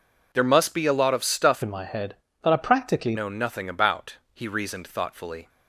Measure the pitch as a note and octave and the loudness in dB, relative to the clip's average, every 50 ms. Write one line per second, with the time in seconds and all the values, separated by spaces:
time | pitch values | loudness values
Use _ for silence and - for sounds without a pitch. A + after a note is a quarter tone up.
0 | _ _ _ _ _ _ _ B2+ B2+ B2+ C3+ D#3 D#3+ - - E3+ D#3 D3 C#3 C3+ | _ _ _ _ _ _ _ 0 4 6 6 6 6 4 -4 -2 0 2 2 4
1 | C3 C3 C3 A#2+ - - - - - D3+ C3+ - B2+ G#2+ G2 F#2+ F#2+ - - A2 | 2 2 2 0 -2 -4 -2 4 4 4 4 2 -4 -6 -6 -8 -10 -8 -6 -6
2 | G2+ G2+ - _ _ _ _ _ - E3 D#3+ D#3 - - B3+ C4 B3+ - F3+ C#3+ | -6 -8 -10 _ _ _ _ _ 2 2 2 2 4 2 2 2 2 -4 -4 -2
3 | - B2 A2 A2 G#2+ G2+ G2+ G#2+ A#2+ A#2 - G#2+ F#2+ F#2 F2+ F2+ G#2+ G#2 F2 - | -2 -4 -4 -2 -4 -6 -4 -6 -6 -6 -6 -8 -10 -8 0 2 2 2 2 -2
4 | _ - - _ _ _ _ - A#2+ G#2+ G2 G#2+ G#2 F#2+ - F#2 E2+ - - G2+ | _ -18 -20 _ _ _ _ -10 -10 -6 -4 -4 -6 -6 -8 -12 -14 -10 -6 -6
5 | F2+ - _ - F2+ E2+ E2 E2 E2+ _ _ _ _ | -6 -6 _ -12 -12 -12 -12 -14 -14 _ _ _ _